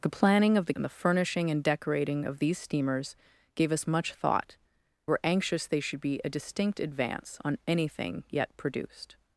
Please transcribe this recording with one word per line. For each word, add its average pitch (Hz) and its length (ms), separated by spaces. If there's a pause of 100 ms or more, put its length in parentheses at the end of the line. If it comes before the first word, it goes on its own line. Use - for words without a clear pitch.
The - 80
planning 208 480
of 185 100
the - 80
and - 120
the - 60
furnishing 175 600
and 151 140
decorating 147 600
of 139 140
these 156 180
steamers 135 580 (400)
gave 156 160
us - 160
much 160 260
thought, - 440 (480)
were 156 160
anxious 175 460
they 151 120
should 143 200
be 143 240
a 143 60
distinct 202 500
advance - 640
on 143 240
anything 160 640
yet - 280
produced. - 580 (220)